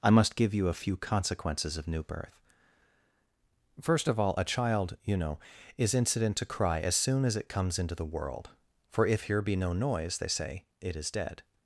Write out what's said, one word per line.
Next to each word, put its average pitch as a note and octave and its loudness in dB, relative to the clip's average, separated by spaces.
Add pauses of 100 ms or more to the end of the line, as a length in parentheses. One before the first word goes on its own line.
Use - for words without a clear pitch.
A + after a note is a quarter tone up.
I A2+ 4
must A2 8
give A2 0
you G2+ 2
a F2 2
few F#2+ -4
consequences E2 -2
of D#2 -6
new D#2+ -2
birth. - -10 (1400)
First - 0
of A2+ 2
all, G2+ 4
a F#2+ 0
child, A2 0
you G2+ 2
know, D2+ -2 (380)
is A2 2
incident A2+ 2
to - -4
cry E2+ 0
as F2 0
soon C3+ 2
as A2+ 2
it - -6
comes F#2 -2
into E2+ -2
the E2 -6
world; D2+ -6 (400)
for A2 4
if G#2+ 2
here G#2 0
be G2+ 0
no F2+ 0
noise, F#2 -2
they D#2+ -4
say D2+ -6 (160)
it F2+ -4
is D#2 -6
dead. - -6 (220)